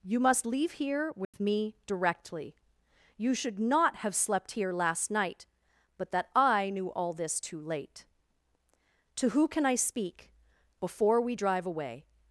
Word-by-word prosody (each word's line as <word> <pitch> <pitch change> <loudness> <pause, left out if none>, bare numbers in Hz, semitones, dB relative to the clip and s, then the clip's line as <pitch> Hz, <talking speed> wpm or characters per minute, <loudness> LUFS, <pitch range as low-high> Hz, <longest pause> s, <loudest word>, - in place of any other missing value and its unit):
You 220 +6 -1
must 255 -1 +5
leave 280 +8 -1
here 295 +1 -2
with 190 +2 -10
me 210 +1 0
directly; 180 -3 -3 0.6
you 250 +4 +1
should 230 -4 -4
not 295 +7 +4
have 210 -4 -4
slept 190 -3 +2
here 195 -5 -2
last 170 -1 +1
night, 210 -4 -2 0.5
but 185 -1 -7
that 180 -1 -1
I 225 -7 +5
knew 190 -2 -4
all 175 -1 -2
this 165 -1 -2
too 170 -4 -9
late. 155 -2 -8 1.1
To 255 -3 +2
who 300 +5 +4
can 310 -2 0
I 260 - +4
speak, 215 - -1 0.5
before 215 +5 +3
we 240 0 -1
drive 195 -4 0
away? 155 -7 -7
205 Hz, 155 wpm, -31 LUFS, 180-250 Hz, 1.1 s, must